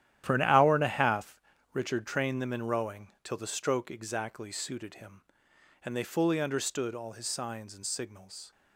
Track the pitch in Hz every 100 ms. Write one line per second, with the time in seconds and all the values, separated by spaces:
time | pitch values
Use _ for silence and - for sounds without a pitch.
0 | _ _ - 127 - 135 151 151 143 -
1 | 127 104 - - _ _ _ 135 120 120
2 | 110 139 135 131 127 120 117 117 110 101
3 | 101 _ - 117 113 - - 127 - 117
4 | 110 117 110 - 104 - - 123 107 -
5 | 98 98 _ _ _ _ _ _ 123 120
6 | 117 165 170 160 147 135 - - 120 120
7 | 113 107 117 - 120 113 104 101 98 -
8 | 113 98 98 - - _ _